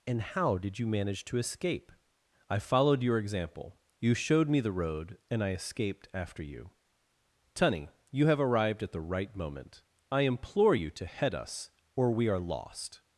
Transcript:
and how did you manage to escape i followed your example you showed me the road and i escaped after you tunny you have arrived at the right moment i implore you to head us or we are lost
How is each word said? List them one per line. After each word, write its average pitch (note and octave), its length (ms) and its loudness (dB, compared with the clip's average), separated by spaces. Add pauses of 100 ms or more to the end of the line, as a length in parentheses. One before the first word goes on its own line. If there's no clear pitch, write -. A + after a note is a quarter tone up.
and A#2+ 140 0
how B2+ 360 0
did F#2+ 220 -4
you A#2+ 80 -2
manage G2+ 380 0
to - 120 -4
escape - 540 -4 (580)
i G2+ 100 0
followed C3 440 4
your A#2+ 140 2
example G2+ 640 -4 (200)
you A#2 140 4
showed D#3 360 4
me D3 100 4
the A2 120 0
road E2 460 -4 (120)
and A2+ 140 0
i G2 80 0
escaped - 640 -6
after F2+ 280 -6
you C#2+ 300 -10 (840)
tunny F#2 360 0 (220)
you C#3+ 160 4
have D3+ 120 4
arrived A2 440 2
at F#2+ 80 -8
the E2+ 100 -6
right F#2 340 -4
moment D2 480 -8 (280)
i C#3 100 2
implore D3+ 540 4
you E2+ 180 0
to - 140 -10
head G#2+ 300 -2
us - 360 -10 (240)
or B2+ 160 4
we A2+ 180 2
are F#2+ 100 2
lost - 600 -8 (160)